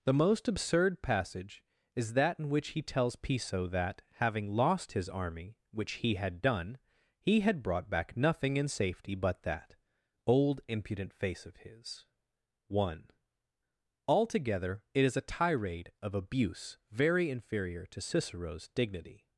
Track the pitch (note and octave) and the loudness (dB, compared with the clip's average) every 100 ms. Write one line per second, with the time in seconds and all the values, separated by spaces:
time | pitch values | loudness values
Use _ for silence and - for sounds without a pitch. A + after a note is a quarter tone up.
0 | - C#3 E3+ A3 - F#3 - E3+ F#3+ F3+ | 2 4 4 4 0 -2 2 4 4 0
1 | - G#2 F2+ F2+ G2 - _ _ _ - | 0 0 0 -8 -12 -16 _ _ _ -4
2 | A2 A#2+ D#3 F3 D3 D3 - D#3+ - C3 | 0 2 2 0 0 0 0 -6 -2 0
3 | B2 - - A#2 - F#2+ F2+ F2+ F2+ - | 0 -2 -4 -2 -2 -2 0 0 -2 -4
4 | _ - A#2+ G#2+ G#2 G#2 C#3 F#3 - G#2 | _ -2 0 0 -2 2 2 2 -2 -4
5 | F2+ F#2+ F2 E2 F2+ - _ G#2+ G2+ - | -2 -4 -4 -6 -14 -18 _ -6 -6 -2
6 | A#2 F#2+ G2 F2 C3+ G#2+ E2+ C3 _ _ | -2 0 -2 0 0 0 -4 -12 _ _
7 | _ _ - A3 G3+ F3 G#2+ F2 F2+ F2+ | _ _ 2 4 4 0 0 -2 0 -2
8 | - A#2+ D3+ D#3+ C3+ C#3 C#3+ - F#2+ E2+ | -2 0 2 2 0 0 -2 0 0 0
9 | - F#2+ F#2 F2+ - D2+ - - _ _ | -8 -2 0 0 -4 -6 -8 -20 _ _
10 | _ _ - C3 C#3+ C#3 - A2 - G2+ | _ _ 2 4 4 0 -4 -6 -4 -6
11 | F#2+ _ G2 F2 - - F2+ A2+ - - | -6 _ -4 -4 -12 -18 -20 -18 -16 -16
12 | _ _ _ _ _ _ _ G2+ F#2+ D#2+ | _ _ _ _ _ _ _ 0 0 -4
13 | - _ _ _ _ _ _ _ _ _ | -14 _ _ _ _ _ _ _ _ _
14 | - E3+ A3+ A3 A#2+ G2 F2+ F#2+ _ C3+ | 2 4 4 0 0 -2 -2 -4 _ 2
15 | C3+ A2+ - - E3+ D3 G2+ E2+ E2+ _ | 4 2 -6 -2 0 0 -2 -6 -10 _
16 | G#2 G2 F#2+ C3 G2+ - - - _ G#2+ | -4 -4 -2 2 2 0 -14 -16 _ 0
17 | D3+ F3+ E3+ B2+ - G#2+ F2+ E2+ D#2 - | 2 4 0 -4 -4 -2 -2 -6 -10 -10
18 | - - - F#2 E2+ D#2+ - - A#2 F#2 | -2 -2 -2 -6 -8 -8 -6 -2 -2 -4
19 | D#2+ - _ | -12 -20 _